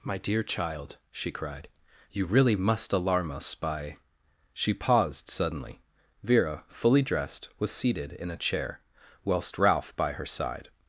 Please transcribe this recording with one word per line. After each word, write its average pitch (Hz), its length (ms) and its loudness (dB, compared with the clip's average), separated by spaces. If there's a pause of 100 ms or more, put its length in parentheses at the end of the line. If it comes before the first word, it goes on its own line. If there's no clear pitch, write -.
"My 98 140 -4
dear 107 240 0
child," 80 560 -6 (140)
she - 200 -6
cried, 71 360 -10 (440)
"you 98 140 0
really 117 300 6
must 101 380 0
alarm 90 380 2
us - 220 -4
by" 76 440 -6 (560)
She - 200 0
paused 98 560 0
suddenly. 76 520 -2 (420)
Vera, 98 440 2
fully 131 340 4
dressed, - 480 -4 (100)
was 107 120 -2
seated 80 420 0
in 87 180 -6
a 85 60 -8
chair, - 440 -4 (420)
whilst 90 340 0
Ralph 92 380 4
by 73 180 0
her 76 120 -6
side. - 440 -4 (180)